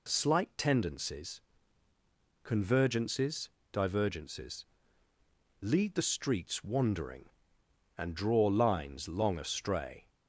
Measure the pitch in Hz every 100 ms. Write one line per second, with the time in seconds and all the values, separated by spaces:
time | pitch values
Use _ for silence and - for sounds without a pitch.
0 | - - 143 165 202 - 147 131 87 73
1 | - 73 82 - _ _ _ _ _ _
2 | _ _ _ _ - 110 95 131 135 117
3 | 117 - 135 - - _ _ 104 98 101
4 | 104 92 71 - 64 - - _ _ _
5 | _ _ _ _ _ _ 101 160 208 175
6 | - - - 104 85 - - 127 123 90
7 | 67 65 - _ _ _ _ _ _ -
8 | 85 85 104 117 104 101 117 90 71 67
9 | - 87 107 85 67 - - 90 65 -
10 | _ _